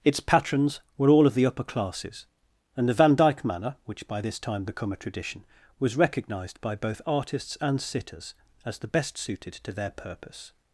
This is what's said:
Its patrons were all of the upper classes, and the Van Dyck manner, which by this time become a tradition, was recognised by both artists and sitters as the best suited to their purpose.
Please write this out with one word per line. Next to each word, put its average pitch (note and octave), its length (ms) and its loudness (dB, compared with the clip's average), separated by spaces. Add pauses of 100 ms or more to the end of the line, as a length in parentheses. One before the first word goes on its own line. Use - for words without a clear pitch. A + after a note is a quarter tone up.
Its C#3+ 160 4
patrons C#3+ 640 2 (160)
were C3+ 120 4
all D3+ 180 8
of A#2 80 2
the B2+ 100 4
upper B2+ 180 -2
classes, - 640 -8 (500)
and A#2+ 140 2
the B2 40 2
Van D3+ 220 8
Dyck D3+ 300 4
manner, G#2+ 300 -4 (100)
which - 220 -10
by G#2 140 -6
this G#2+ 200 -6
time G2+ 240 -4
become G2+ 280 -6
a F#2+ 40 -6
tradition, - 480 -10 (360)
was C3 180 0
recognised G#2+ 640 -2
by G#2+ 140 -4
both G#2+ 300 -6
artists D3 540 -4
and C#3 220 0
sitters - 520 -8 (320)
as A2+ 120 -8
the A2 100 -10
best - 300 -4
suited - 360 -10
to - 180 -12
their G2 180 -6
purpose. - 600 -14 (220)